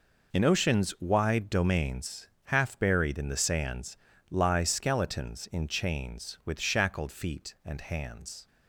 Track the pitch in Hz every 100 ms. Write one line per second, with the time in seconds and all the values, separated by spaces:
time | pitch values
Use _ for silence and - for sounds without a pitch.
0 | _ _ _ 92 123 185 - 107 92 -
1 | 87 104 107 113 101 95 90 90 69 64
2 | - - - _ - 135 131 - 98 90
3 | 78 71 71 69 - 82 69 62 65 -
4 | _ _ _ 92 90 87 87 - 135 135
5 | 87 - 62 57 - 90 76 - 92 76
6 | 64 60 - - - 80 - 113 95 -
7 | 73 - 90 71 - - - 73 - 82
8 | 67 58 - - - _